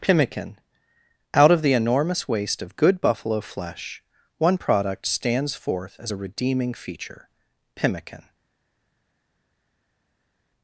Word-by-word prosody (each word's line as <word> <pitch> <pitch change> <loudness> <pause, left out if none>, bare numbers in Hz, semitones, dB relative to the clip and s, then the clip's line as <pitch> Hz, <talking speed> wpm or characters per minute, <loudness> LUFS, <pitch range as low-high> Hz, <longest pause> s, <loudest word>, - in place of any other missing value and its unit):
Pemmican. 160 -9 +1 0.8
Out 150 +3 +9
of 175 -2 +5
the 145 -3 +4
enormous 130 +9 +1
waste 105 -2 -2
of 90 - -14
good 190 -1 +4
buffalo 110 -6 0
flesh - - -10 0.4
one 170 +4 +4
product 100 - -1
stands 130 +3 0
forth 95 +1 -6
as 115 -1 -6
a 105 - -4
redeeming 125 +6 -2
feature - - -12 0.5
pemmican. - - -4
125 Hz, 105 wpm, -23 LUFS, 105-150 Hz, 0.8 s, Out